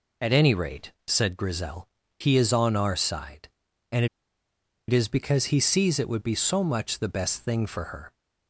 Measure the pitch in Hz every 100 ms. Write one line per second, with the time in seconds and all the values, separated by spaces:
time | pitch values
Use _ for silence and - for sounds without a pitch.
0 | _ _ 117 135 156 95 78 71 - _
1 | - - 107 87 98 85 80 80 - _
2 | _ _ 147 131 110 117 117 104 101 92
3 | - 80 - - - _ _ _ _ 120
4 | 120 _ _ _ _ _ _ _ - 123
5 | 110 139 - 143 - 143 - 190 196 151
6 | 113 113 117 107 - 190 180 117 - -
7 | 107 - 90 - - 113 107 - 82 -
8 | 71 _ _ _